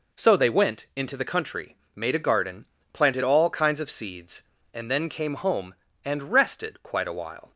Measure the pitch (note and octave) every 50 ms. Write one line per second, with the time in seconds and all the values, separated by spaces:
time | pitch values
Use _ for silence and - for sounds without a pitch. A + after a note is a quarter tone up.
0 | _ _ _ - - A3+ G#3 D3 C3 A#2+ A#2 F3+ G#3 B2+ A2 - - _ _ C3+
1 | C3+ B2 C#3 B2 C3 - - F3+ D3+ - - F2 D#2 - _ _ _ _ _ G2+
2 | A2 B2 C#3 D#3+ D#3 D3 A2+ G#2 F#2 F#2 F2+ G2 - _ _ _ _ _ - -
3 | D3+ C#3 B2 B2+ C3 B2+ C#3 D3+ E3 E3+ - - D#3 D3+ D3+ C#3+ D#3 - - -
4 | A2+ G2 F2+ F2+ E2+ - - - _ _ _ _ _ _ - A#2 A2+ A#2 C3 C#3+
5 | D#3+ D#3 - - D#3 D3+ C#3+ C3 - F#3+ D3+ G2+ F#2 F2+ - _ _ _ _ _
6 | _ C#3 C#3+ D3 C#3 D3+ G#3 C4+ C4+ - - - - D#2+ - - _ - - F#2+
7 | F#2 F2+ F2 F2 E2+ D#2+ D#2+ - - - _